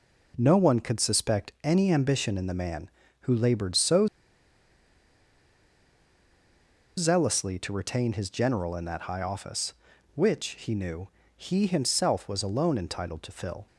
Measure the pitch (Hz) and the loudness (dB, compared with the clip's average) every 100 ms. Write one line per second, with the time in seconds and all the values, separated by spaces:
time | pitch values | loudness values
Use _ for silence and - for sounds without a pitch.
0 | _ _ _ - 123 196 175 120 - 113 | _ _ _ 2 6 6 6 4 0 -2
1 | - 107 - 104 - _ 143 180 196 156 | 0 0 2 0 -2 _ 0 2 4 4
2 | 131 135 - 98 92 90 87 80 78 _ | 2 0 0 -2 -2 -2 -4 -6 -10 _
3 | _ _ - 120 120 117 98 - - 175 | _ _ 0 2 4 2 0 -2 2 4
4 | 214 _ _ _ _ _ _ _ _ _ | 2 _ _ _ _ _ _ _ _ _
5 | _ _ _ _ _ _ _ _ _ _ | _ _ _ _ _ _ _ _ _ _
6 | _ _ _ _ _ _ _ _ _ - | _ _ _ _ _ _ _ _ _ -2
7 | 160 180 135 - 98 92 - 101 - 123 | 2 4 2 0 -2 -6 -4 -4 -2 -2
8 | 120 110 98 - 123 113 87 87 85 85 | 0 -2 -4 0 0 0 -2 -4 -6 -8
9 | - 92 92 98 - - - - _ _ | -6 -6 -4 -6 -8 -8 -8 -10 _ _
10 | _ - 208 170 - - - 104 90 82 | _ 0 0 0 -6 -10 -6 -4 -4 -6
11 | 98 _ _ _ - 185 202 175 123 - | -12 _ _ _ -4 0 2 0 0 0
12 | 180 101 - 98 98 113 170 127 85 - | 0 0 -2 -6 -2 0 0 0 -2 -6
13 | 87 80 - - 92 82 - | -8 -10 -14 -10 -8 -8 -14